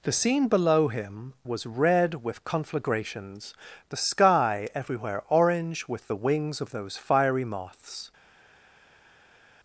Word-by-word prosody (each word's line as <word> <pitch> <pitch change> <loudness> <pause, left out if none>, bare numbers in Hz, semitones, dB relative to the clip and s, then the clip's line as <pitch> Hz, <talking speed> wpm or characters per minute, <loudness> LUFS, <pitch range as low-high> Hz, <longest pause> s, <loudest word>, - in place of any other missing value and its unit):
The - - -2
scene 260 +3 +3
below 165 -8 +4
him 110 +2 -9
was 120 -1 -6
red 165 +3 +2
with 115 - -7
conflagrations, 110 - -5 0.4
the - - -9
sky 165 - +4
everywhere 120 -7 -6
orange 165 0 +2
with 120 -3 -9
the - - -3
wings 145 +6 -2
of - - -7
those 100 -6 -8
fiery 135 -1 +2
moths. 95 -5 -10
135 Hz, 120 wpm, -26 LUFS, 110-165 Hz, 0.4 s, below